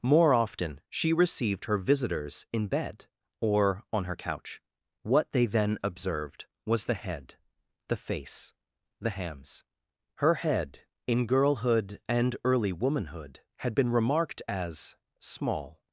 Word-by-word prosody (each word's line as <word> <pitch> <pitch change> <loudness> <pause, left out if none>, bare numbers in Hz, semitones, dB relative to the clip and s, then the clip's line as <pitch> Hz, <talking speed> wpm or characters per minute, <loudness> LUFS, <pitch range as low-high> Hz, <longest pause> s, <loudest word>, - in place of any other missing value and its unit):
More 150 +4 +7
often 90 - 0
she 165 0 +2
received 130 - +3
her 105 -2 +1
visitors 100 - 0
in 110 -2 0
bed - - -3 0.3
or 105 -2 +3
on 105 -4 0
her 90 0 -4
couch. - - -7 0.4
What - - +3
they 120 - +4
then 105 -1 +1
observed 90 -6 -4 0.2
was 110 -1 +2
the 120 - +1
head, 90 - -8 0.5
the - - 0
face, - - -3 0.5
the 115 - 0
hands. 85 -9 -7 0.5
Her - - +4
head, 70 - -1 0.3
in 120 0 +2
girlhood 120 -5 +2
and 120 +1 +2
early 120 -7 +3
womanhood, 85 - -3 0.2
had 125 -3 -3
been 125 -3 +3
remarked 135 +8 +2
as 85 -5 -2 0.2
small. 75 +1 -2
105 Hz, 130 wpm, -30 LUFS, 90-125 Hz, 0.5 s, More